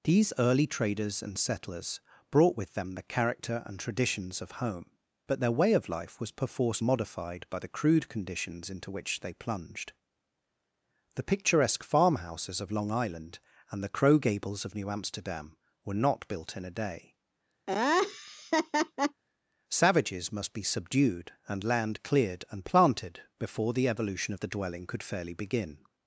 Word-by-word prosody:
These 205 +7 +5
early 125 +4 +5
traders 105 -5 -1
and 100 -2 -9
settlers - - -3 0.3
brought 160 0 +7
with 100 - -6
them 95 -2 -5
the 95 - -10
character 120 -1 -1
and 100 -2 -12
traditions 100 -5 -1
of - - -11
home; 105 -8 -4 0.4
but 135 - 0
their 120 -2 +2
way 175 - +5
of - - +2
life 85 0 -7
was 115 -3 -5
perforce 120 -3 -1
modified 110 -8 -2
by - - -4
the - - -9
crude 155 0 +3
conditions 90 -3 -6
into 95 -2 -10
which - - -3
they - - -8
plunged. - - -7 1.2
The - - -6
picturesque 170 - +4
farmhouses 95 - +2
of 100 - -8
Long 105 0 -2
Island 85 -9 -3 0.3
and 100 -1 -6
the 100 - -5
crow 145 +2 +7
gables 100 -5 -1
of - - -9
New 100 0 -5
Amsterdam 90 -6 -6 0.3
were 100 +1 -4
not 140 +3 +2
built 90 -6 -7
in 95 - -8
a 90 - -10
day. 100 -3 -7 2.5
Savages 95 +1 +4
must 100 -2 -4
be 110 - -7
subdued 95 0 +1 0.2
and 100 -2 -5
land 110 -1 0
cleared 110 -12 +2
and 100 -3 -11
planted 180 - +5 0.2
before 110 +2 -2
the 130 +1 +3
evolution 105 -3 -2
of 95 - -8
the - - -4
dwelling 90 -3 -5
could - - -7
fairly 85 -1 -6
begin. 100 - -4
105 Hz, 155 wpm, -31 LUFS, 90-125 Hz, 2.5 s, brought